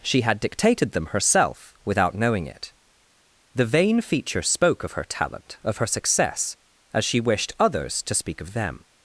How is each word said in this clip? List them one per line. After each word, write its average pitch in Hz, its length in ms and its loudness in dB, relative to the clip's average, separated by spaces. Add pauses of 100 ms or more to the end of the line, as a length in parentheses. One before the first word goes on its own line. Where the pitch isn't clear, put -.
She - 200 2
had 110 180 2
dictated 175 520 2
them 80 160 -2
herself - 640 0 (120)
without 95 300 2
knowing 104 320 0
it. - 260 -14 (800)
The 123 100 2
vain 185 360 4
feature 123 420 -2
spoke - 420 2
of 82 100 -6
her 73 100 -6
talent, - 600 -6
of 107 140 -2
her 113 100 0
success, - 680 -2 (360)
as 110 120 0
she 120 140 0
wished 113 400 0
others 107 440 0
to - 100 -6
speak - 280 -4
of 90 120 -12
them. 98 320 -6 (180)